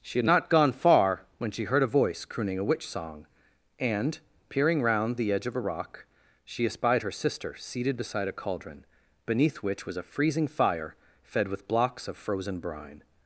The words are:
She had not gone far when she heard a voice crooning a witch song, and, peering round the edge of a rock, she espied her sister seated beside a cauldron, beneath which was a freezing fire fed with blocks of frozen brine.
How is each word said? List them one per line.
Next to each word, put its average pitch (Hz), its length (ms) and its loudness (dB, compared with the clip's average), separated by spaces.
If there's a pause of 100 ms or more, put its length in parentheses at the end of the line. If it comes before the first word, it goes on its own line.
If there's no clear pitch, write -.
She - 180 -2
had 117 60 0
not 170 240 4
gone 151 220 6
far 110 540 6 (120)
when 113 140 -4
she 110 140 -4
heard 131 180 2
a 131 40 2
voice 110 380 2
crooning 98 320 -4
a 95 60 -2
witch - 240 -2
song, 80 400 -10 (520)
and, 117 400 -2 (300)
peering 151 320 0
round 113 340 0
the 113 160 0
edge 101 160 0
of 117 80 -6
a 127 60 -2
rock, 90 460 -6 (400)
she - 200 -2
espied 120 380 2
her 104 100 -4
sister - 460 -4
seated 123 380 -4
beside 104 320 -4
a 95 40 -4
cauldron, 78 540 -8 (380)
beneath 131 340 2
which 95 260 -4
was 87 120 -8
a 90 60 -6
freezing 151 440 0
fire 85 480 0 (280)
fed 104 260 -2
with 95 180 -6
blocks 120 400 0
of 95 100 -8
frozen 95 420 -4
brine. 76 440 -10 (240)